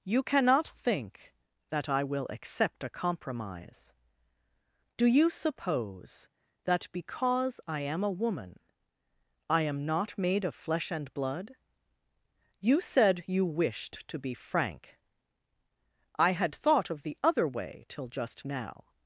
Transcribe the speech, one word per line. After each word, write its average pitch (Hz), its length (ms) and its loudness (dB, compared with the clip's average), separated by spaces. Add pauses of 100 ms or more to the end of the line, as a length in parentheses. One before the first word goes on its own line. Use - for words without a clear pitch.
"You 233 200 2
cannot 269 440 4
think - 640 -4 (360)
that 151 180 -2
I 139 160 2
will 139 260 -2
accept - 540 -4
a 127 60 -6
compromise. 120 1040 -6 (1040)
Do 240 80 4
you 277 240 6
suppose 120 1000 -4 (360)
that 180 260 0
because 254 760 -2
I 151 140 -4
am 151 220 -2
a 208 80 0
woman 175 480 -4 (920)
I 160 140 4
am 143 220 -2
not 160 320 -2
made 190 280 0
of 151 100 -2
flesh - 380 -2
and 151 200 -6
blood? 147 440 -4 (1040)
You 262 200 4
said 190 460 4
you 185 200 2
wished 156 640 -2
to 143 100 -6
be 131 140 -4
frank." - 640 -4 (1200)
"I 175 140 4
had 165 200 0
thought - 380 2
of 147 120 -6
the 147 200 -8
other 262 240 2
way 113 400 -6
till 131 220 -8
just - 360 -6
now." 139 420 -8 (200)